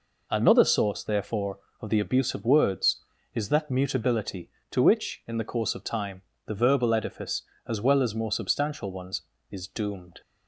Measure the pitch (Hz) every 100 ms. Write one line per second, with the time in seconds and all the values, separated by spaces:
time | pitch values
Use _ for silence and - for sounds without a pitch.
0 | _ _ _ 110 127 226 156 - 107 95
1 | - 104 - 110 101 98 _ _ 107 107
2 | 101 127 131 117 107 147 113 95 - -
3 | _ _ _ 120 104 147 - 127 139 127
4 | 120 117 104 92 85 _ _ - 143 226
5 | - - - 117 110 120 110 - - 110
6 | 101 95 _ _ - 101 123 139 120 113
7 | 101 - 98 - _ _ - 110 120 139
8 | 123 110 113 - 95 - 147 147 98 92
9 | 90 - _ _ _ 98 92 - 104 98
10 | 90 85 _ _